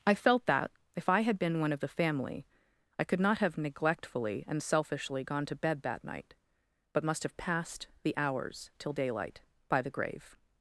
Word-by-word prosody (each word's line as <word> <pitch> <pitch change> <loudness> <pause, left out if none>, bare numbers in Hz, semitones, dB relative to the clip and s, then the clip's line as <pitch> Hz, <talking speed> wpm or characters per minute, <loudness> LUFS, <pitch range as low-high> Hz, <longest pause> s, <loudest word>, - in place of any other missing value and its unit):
I 205 0 +8
felt 245 +3 +5
that, - - +4 0.2
if 175 - -6
I 185 +2 +7
had 225 -2 +3
been 165 -2 +1
one 155 -1 +2
of 145 - -1
the 135 - -2
family, 150 -3 -1 0.5
I - - +3
could 190 - +1
not 200 +3 +5
have 190 -6 +2
neglectfully 150 - -1
and 155 0 -2
selfishly 145 -3 0
gone 145 +2 -2
to 150 - -4
bed 155 0 0
that - - -3
night, - - -10 0.6
but 150 0 +1
must 155 0 0
have - - -5
passed 170 -2 -2
the. 155 - 0
hours 140 -3 -2
till 145 - -5
daylight 130 -7 -3 0.3
by - - +5
the - - -6
grave. - - -5
155 Hz, 190 wpm, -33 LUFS, 145-175 Hz, 0.6 s, I